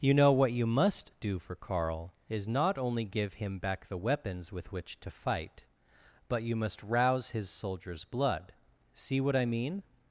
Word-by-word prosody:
You 140 +1 +7
know, 145 0 +10
what 135 -2 +6
you 120 0 +1
must 140 - +3
do 100 -4 -2
for 90 +1 -10
Karl 85 -2 -3 0.2
is 110 -2 -3
not 145 - +2
only 120 -3 0
give 105 0 -2
him 100 -3 -5
back 95 0 -3
the 95 - -5
weapons 95 - -2
with 90 -3 -9
which 90 -4 -7
to - - -9
fight, - - -4 0.6
but 120 -2 0
you 115 +1 -1
must 110 -3 -1
rouse 125 +4 +3
his 110 -6 -3
soldier's 95 -4 -5
blood, - - -1 0.4
see 135 0 +1
what 140 0 +2
I 130 -2 +4
mean?" 125 +12 -2
115 Hz, 185 wpm, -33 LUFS, 95-130 Hz, 0.6 s, know